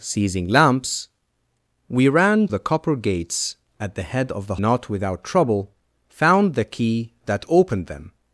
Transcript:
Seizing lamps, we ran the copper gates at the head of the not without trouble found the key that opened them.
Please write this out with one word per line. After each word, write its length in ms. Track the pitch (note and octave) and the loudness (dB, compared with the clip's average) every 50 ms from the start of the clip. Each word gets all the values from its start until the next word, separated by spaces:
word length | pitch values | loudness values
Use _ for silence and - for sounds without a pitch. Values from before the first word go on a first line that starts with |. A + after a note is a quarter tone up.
| - | -10
Seizing 440 | - - G#2+ G2+ G2 F2 F#2+ F2 | -6 -2 -2 -2 0 -2 -4 -2
lamps, 640 | F2 G#2+ C#3+ D#3+ C#3+ B2+ C3 C3 - - - - _ _ _ _ _ _ _ _ _ _ _ _ _ _ _ _ | 2 4 4 6 4 4 0 -2 -6 -8 -8 -10 _ _ _ _ _ _ _ _ _ _ _ _ _ _ _ _
we 200 | _ B2 B2+ C3 | _ 0 4 4
ran 400 | C#3 C3+ E3 F#3 G3+ G#3+ G#3+ G#3+ | 4 6 4 4 4 4 2 2
the 120 | F#3+ G#2 G2 | 2 0 -4
copper 380 | - - - B2+ - E3 D3+ | -2 -2 -2 -2 0 -2 -2
gates 600 | B2 G#2 G#2 F#2+ F2 E2+ - - - - - - _ _ _ _ _ | 0 0 -2 -2 -2 -4 -6 -6 -6 -6 -8 -10 _ _ _ _ _
at 160 | G#2+ F#2+ - | -10 -8 -8
the 80 | - | -8
head 280 | F#2 - - B2+ C3 B2+ | -8 -4 -4 -4 -4 -4
of 160 | - G#2 G2 | -6 -8 -6
the 100 | G2+ G2 F#2+ | -6 -4 -2
not 280 | G2 A2 B2 B2 - - | 0 0 0 0 -2 -6
without 360 | G#2+ F#2+ G2 F#2+ F#2 - - | -6 -4 -4 -4 -6 -6 -10
trouble 480 | - - F#3 D#3+ A#2+ G#2+ G2+ F#2+ - _ _ _ _ _ _ _ | -2 0 0 2 2 0 -2 -2 -6 _ _ _ _ _ _ _
found 480 | _ _ - D3+ D#3+ F#3 G3 G#3 F#3+ C#3 | _ _ 0 2 4 4 4 2 2 0
the 100 | B2+ G#2+ | -2 -4
key 480 | - - - A#2+ A2+ A2+ A#2 A#2 A2+ _ _ _ | -4 -4 -2 0 0 0 -2 -4 -8 _ _ _
that 200 | - G2+ G2+ - - | -4 -4 -4 -2 2
opened 380 | E3 F3+ F3+ - A#2 F#2+ E2+ | 2 2 4 2 -2 -6 -6
them. 260 | - D#2 D2 D2+ F#2 _ _ _ _ | -8 -12 -16 -16 -20 _ _ _ _